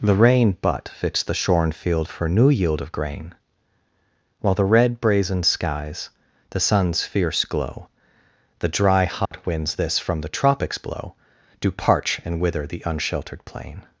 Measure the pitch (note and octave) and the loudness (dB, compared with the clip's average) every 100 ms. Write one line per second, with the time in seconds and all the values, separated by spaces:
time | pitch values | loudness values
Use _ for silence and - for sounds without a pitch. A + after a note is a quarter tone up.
0 | G#2 G2 A#2 B2+ A2+ F2+ F#2+ C#2 - - | 4 6 6 6 2 2 -2 -2 -8 -4
1 | E2+ - - - - E2+ E2 - F2+ E2 | -4 -2 -4 -4 2 2 2 -2 -2 -2
2 | D#2 - E2 F#2+ C3+ B2 F2 D#2 D#2+ - | -2 -4 0 4 4 4 0 -2 -4 -6
3 | D2+ D2 E2 - _ _ _ _ _ _ | -6 -6 -12 -16 _ _ _ _ _ _
4 | _ _ _ _ G#2 F#2+ G2 A2+ A#2+ A#2+ | _ _ _ _ 0 2 4 4 4 2
5 | A2+ G2+ F#2 F#2 F2 - E2 D2 D2+ D#2+ | 2 2 2 0 -2 -2 -2 -4 -6 -10
6 | - _ _ _ _ F#2+ - G2+ F2+ E2 | -14 _ _ _ _ -4 0 2 2 -2
7 | - G2+ E2+ - - D#2+ C2+ - - _ | -4 -2 -2 -2 -2 -2 -4 -8 -18 _
8 | _ _ _ _ _ _ F2+ - G2+ F#2+ | _ _ _ _ _ _ -4 2 4 4
9 | F2+ - G2 - - D#2+ D#2 - E2 - | 2 -2 -6 -4 -4 -2 -2 -4 -4 -2
10 | - E2 D#2 - C#3 C#3 D#2+ - - - | -2 -4 -4 0 0 2 -4 -6 -8 -8
11 | - _ _ _ _ _ G2 - - E2+ | -10 _ _ _ _ _ -4 0 2 2
12 | - - F2 E2+ F2 D#2 D2+ E2+ E2+ D#2+ | 2 -6 -4 0 0 -2 -6 -6 -4 -4
13 | - D#2 - - - - C#2+ D#2+ - _ | -2 -4 -6 -14 -14 -12 -12 -14 -18 _